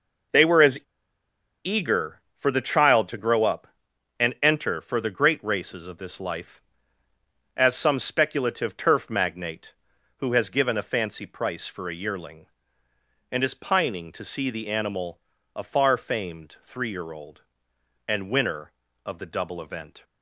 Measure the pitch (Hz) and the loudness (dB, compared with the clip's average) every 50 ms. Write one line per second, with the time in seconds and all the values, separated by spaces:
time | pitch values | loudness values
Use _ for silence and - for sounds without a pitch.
0 | _ _ _ _ _ _ - 139 156 160 170 165 151 139 127 156 _ _ _ _ | _ _ _ _ _ _ 4 8 8 8 10 10 8 8 6 0 _ _ _ _
1 | _ _ _ _ _ _ _ _ _ _ _ _ _ 180 208 220 170 123 107 90 | _ _ _ _ _ _ _ _ _ _ _ _ _ -4 -2 -2 0 2 0 0
2 | 80 78 - _ _ _ _ _ - 143 123 131 123 - - 160 147 143 127 113 | 0 -4 -10 _ _ _ _ _ -2 0 0 0 -2 2 4 6 6 8 6 6
3 | 104 - - 101 104 117 117 110 110 104 82 - _ _ _ _ _ _ _ _ | 4 0 -8 -6 0 0 2 4 2 2 0 -2 _ _ _ _ _ _ _ _
4 | _ _ _ _ 120 123 - _ - 151 156 147 - - 87 80 - - 127 117 | _ _ _ _ -2 -2 0 _ 2 2 2 2 -2 -4 -4 -4 -6 -4 -4 -2
5 | 101 110 92 - 143 160 156 - - 104 104 95 82 - - 90 82 90 87 - | -2 -4 -2 2 0 0 0 0 -2 -2 -2 -2 -2 -8 -12 -12 -12 -12 -12 -12
6 | 95 87 - - 95 90 85 85 87 - - _ _ _ _ _ _ _ _ _ | -12 -12 -10 -8 -6 -4 -4 -6 -8 -12 -20 _ _ _ _ _ _ _ _ _
7 | _ _ _ _ _ _ _ _ _ _ _ - 131 131 127 - - 156 139 131 | _ _ _ _ _ _ _ _ _ _ _ 4 4 4 4 4 2 2 2 2
8 | - - - - 151 - - 143 127 120 - - 120 107 - - - 165 151 131 | -2 -4 0 0 0 0 0 -2 -2 -2 -2 -2 -6 -6 -6 -2 2 2 2 2
9 | - - 113 101 92 87 85 90 90 82 80 - - - _ _ _ _ _ _ | 0 -4 -2 -2 -2 -2 -2 -6 -8 -8 -8 -10 -16 -20 _ _ _ _ _ _
10 | _ _ _ _ 135 127 120 120 110 - - 139 135 123 113 107 - - - 120 | _ _ _ _ -4 0 0 0 0 0 -2 0 0 0 0 -2 -4 -2 -2 -2
11 | 113 104 - - 104 90 - - 117 104 87 82 - - - - 92 87 85 85 | -2 -2 -6 -10 -14 -14 -8 -4 -4 -4 -4 -6 -10 -12 -10 -10 -8 -8 -8 -6
12 | 95 107 101 90 82 76 78 78 80 _ _ _ _ _ _ _ _ _ _ _ | -6 -6 -6 -6 -10 -14 -16 -18 -20 _ _ _ _ _ _ _ _ _ _ _
13 | _ _ _ _ _ _ 131 127 131 131 - _ - - 190 190 170 131 101 87 | _ _ _ _ _ _ -2 -2 -2 -2 -4 _ -4 0 0 0 0 0 -4 -8
14 | 82 82 - - - - - - 135 131 107 113 110 101 107 110 107 104 101 92 | -10 -12 -14 -12 -10 -10 -6 -6 -6 -6 -6 -6 -8 -4 -4 -4 -4 -4 -4 -4
15 | 90 87 - _ _ _ _ _ _ _ _ - 101 - - 143 139 135 131 123 | -6 -8 -10 _ _ _ _ _ _ _ _ -12 -12 -4 0 2 2 2 2 0
16 | - - 131 113 98 90 82 82 78 78 - _ _ - - 127 123 113 98 90 | -2 -6 -6 -6 -4 -8 -10 -14 -16 -20 -20 _ _ -16 -10 -8 -8 -6 -6 -8
17 | 85 82 80 78 73 76 78 _ _ _ _ _ _ _ _ _ _ _ _ _ | -8 -8 -10 -12 -14 -16 -18 _ _ _ _ _ _ _ _ _ _ _ _ _
18 | _ - 107 101 95 95 117 139 123 95 80 76 76 - _ _ _ _ _ _ | _ -4 -4 -4 -4 -2 -2 0 0 -2 -4 -6 -12 -16 _ _ _ _ _ _
19 | _ 107 92 85 98 85 - 98 90 80 87 87 80 76 90 82 78 76 _ - | _ -12 -10 -10 -12 -8 -6 -6 -6 -6 -8 -12 -10 -10 -10 -12 -12 -14 _ -20
20 | _ _ _ _ | _ _ _ _